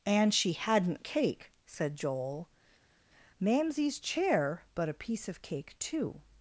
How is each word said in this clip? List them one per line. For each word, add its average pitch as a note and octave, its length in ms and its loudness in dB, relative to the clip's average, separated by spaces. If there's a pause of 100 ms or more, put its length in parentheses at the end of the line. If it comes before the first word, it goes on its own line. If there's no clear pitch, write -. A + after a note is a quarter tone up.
"And G#3 280 4
she F3+ 200 2
hadn't G3 500 2
cake," - 480 0 (140)
said D3 300 -4
Joel; C#3 540 -4 (920)
"Mamsie's D4 600 2
chair, F3 640 0 (100)
but E3+ 140 -2
a D3+ 60 -4
piece - 340 -6
of F#3 140 -10
cake - 360 -10
too." - 440 -4 (180)